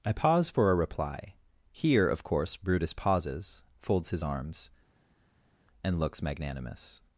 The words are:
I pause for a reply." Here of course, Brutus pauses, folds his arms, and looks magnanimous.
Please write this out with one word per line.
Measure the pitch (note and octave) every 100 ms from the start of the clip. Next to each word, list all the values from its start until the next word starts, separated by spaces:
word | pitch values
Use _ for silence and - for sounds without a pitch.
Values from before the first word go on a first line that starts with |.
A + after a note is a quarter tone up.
I | -
pause | G#2+ D#3 E3+ E3
for | - G2+
a |
reply." | F2+ E2 - D2 C#2+ - - _ _ _
Here | - D#3 B2 E2
of | B1+
course, | - D#2 D#2
Brutus | - F#2 F2+ E2
pauses, | - G2 F#2 D2+ C#2 F#2+ - _ _
folds | - F#2+ E2
his | F2
arms, | D#2 C#2 D2 - - _ _ _ _ _ _ _ _ _ _ _
and | F#2+ F2
looks | D#2 -
magnanimous. | D#2 D2 C#2+ C2+ B1 - - - _